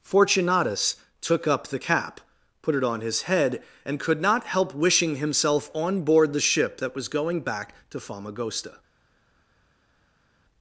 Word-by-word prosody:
Fortunatus 185 - +3 0.3
took - - 0
up - - +1
the - - -5
cap, - - -1 0.4
put 155 - -1
it 135 - 0
on 115 -3 -1
his 115 0 -2
head, 175 -8 +1 0.2
and 140 +1 -4
could 160 +1 -1
not 215 +5 +2
help 185 0 -1
wishing 165 0 +3
himself 150 0 +1
on 175 +5 -2
board 155 -1 +4
the 145 - -1
ship - - +2
that 130 -1 -5
was 135 -3 -6
going 165 +3 -2
back 105 -7 -6 0.2
to - - -9
Famagosta. 105 +2 -8
150 Hz, 145 wpm, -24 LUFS, 130-175 Hz, 0.4 s, board